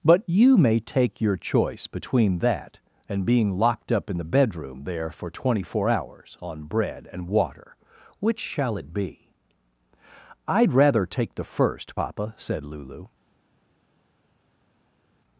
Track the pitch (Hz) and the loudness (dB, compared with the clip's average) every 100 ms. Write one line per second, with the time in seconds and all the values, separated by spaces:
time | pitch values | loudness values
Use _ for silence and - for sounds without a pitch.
0 | 151 175 202 180 254 254 127 113 - 135 | 6 4 4 4 6 8 6 4 0 0
1 | 123 _ 110 95 - 123 78 65 - 95 | 0 _ 0 0 0 0 0 -4 -10 -10
2 | - 127 107 90 120 87 - - _ _ | -2 2 2 2 0 -2 -8 -20 _ _
3 | - 98 95 123 104 92 117 117 - 110 | -8 -4 0 2 2 2 0 0 -2 -4
4 | - 87 80 139 123 85 69 65 76 85 | -2 -6 0 0 0 -2 -10 -10 -8 -6
5 | 80 - 87 - 131 113 90 110 104 110 | -6 -6 -12 -4 -2 -2 -2 -2 0 0
6 | 67 - - - 87 78 76 110 90 67 | -4 -16 -20 -12 -10 -10 -4 -2 -2 -6
7 | - 92 87 104 82 71 - _ _ _ | -12 -10 -2 0 0 -6 -20 _ _ _
8 | - _ 208 220 - - 127 101 76 95 | -20 _ -4 -2 -6 -4 -2 -4 -6 -4
9 | 92 - _ _ _ _ _ _ _ _ | -4 -8 _ _ _ _ _ _ _ _
10 | - - - - - 180 233 131 147 113 | -20 -20 -20 -14 -4 0 2 4 4 4
11 | 90 - 120 - 90 - 120 62 - - | 0 -2 -4 -6 -8 0 0 0 -10 -6
12 | 73 - 107 - - 87 73 76 67 69 | -6 -4 -8 -8 -6 -6 -6 -10 -12 -14
13 | 92 _ _ _ _ _ _ _ _ _ | -16 _ _ _ _ _ _ _ _ _
14 | _ _ _ _ _ _ _ _ _ _ | _ _ _ _ _ _ _ _ _ _
15 | _ _ _ | _ _ _